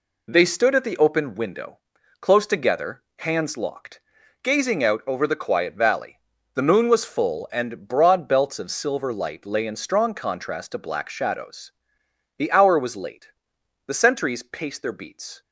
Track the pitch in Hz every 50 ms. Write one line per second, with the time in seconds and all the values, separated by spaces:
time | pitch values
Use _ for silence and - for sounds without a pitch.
0 | _ _ _ _ _ - 117 170 180 175 - - 240 262 269 269 262 233 175 -
1 | 151 151 151 160 151 131 95 101 117 98 82 - - - - _ _ _ _ _
2 | _ _ _ _ - - 190 208 202 - 214 165 127 113 90 82 76 87 127 _
3 | _ _ _ - - 165 160 165 160 143 - 123 101 78 67 - _ - - _
4 | _ _ _ _ _ _ _ _ - 247 285 294 262 254 220 156 123 107 107 110
5 | _ 135 131 127 151 147 151 - - - 98 87 90 85 - 95 113 113 98 71
6 | 58 - _ _ _ _ _ _ _ _ _ 131 135 147 185 220 233 233 233 220
7 | - - - - 107 90 76 80 95 - - 120 120 120 110 - 98 _ 123 139
8 | 160 175 190 180 147 - 135 135 139 135 - - 92 90 - - - 147 139 139
9 | 135 131 117 98 87 78 76 85 _ 101 104 107 113 110 107 - - - 185 208
10 | 226 233 208 - - 110 90 90 - - 87 80 92 - - 113 - 82 76 76
11 | - - - - 135 110 95 60 - - - - - - _ _ _ _ _ _
12 | _ _ _ _ _ _ _ _ 139 165 175 185 202 196 180 151 127 117 110 101
13 | 90 69 58 _ - - _ _ _ _ _ _ _ _ _ _ _ - 139 -
14 | - 247 262 - 180 135 123 117 - _ - - 165 143 - - - 131 104 -
15 | 92 71 _ - - - - - _ _